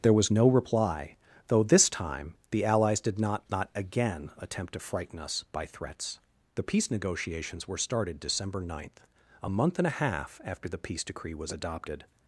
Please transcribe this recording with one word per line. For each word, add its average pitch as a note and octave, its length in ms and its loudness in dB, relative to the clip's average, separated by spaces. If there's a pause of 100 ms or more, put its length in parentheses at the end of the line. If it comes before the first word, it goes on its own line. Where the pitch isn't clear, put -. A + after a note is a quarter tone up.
There A2+ 120 8
was G#2+ 180 6
no A2+ 160 8
reply, A2 680 2 (300)
though A2 140 6
this - 260 6
time D2+ 480 -6 (140)
the G#2+ 160 0
Allies G#2+ 340 4
did G#2 200 -2
not G#2 320 -2
not F#2+ 240 -2
again G2 640 -2
attempt - 340 -8
to - 60 -8
frighten F2+ 400 -8
us - 320 -8
by D#2 160 -6
threats. - 520 -10 (360)
The F#2+ 80 -4
peace - 260 0
negotiations E2+ 800 -4
were F#2 100 -6
started F2+ 420 -2
December F#2+ 420 -4
ninth, E2 400 -8 (400)
a - 80 -6
month A#2 320 2
and - 80 0
a - 160 -2
half F2 420 -4
after - 240 -8
the F#2+ 140 -8
peace - 220 -8
decree E2 300 -10
was D#2 180 -8
adopted. D#2 540 -8 (220)